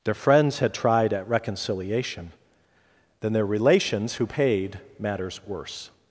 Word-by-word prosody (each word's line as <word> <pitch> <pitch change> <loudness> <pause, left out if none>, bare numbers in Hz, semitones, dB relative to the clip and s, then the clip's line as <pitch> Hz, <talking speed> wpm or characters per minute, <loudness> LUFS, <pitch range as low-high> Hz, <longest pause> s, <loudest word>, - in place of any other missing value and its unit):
Their 110 - 0
friends 140 +6 +4
had 130 - +1
tried 115 -2 +2
at 95 -1 -4
reconciliation, 100 -4 -3 0.9
Then 110 0 -3
their 110 -1 +2
relations, 110 - +2
who 120 - -2
paid 100 -7 -1 0.2
matters 100 -4 -5
worse. - - -10
110 Hz, 130 wpm, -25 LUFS, 100-120 Hz, 0.9 s, friends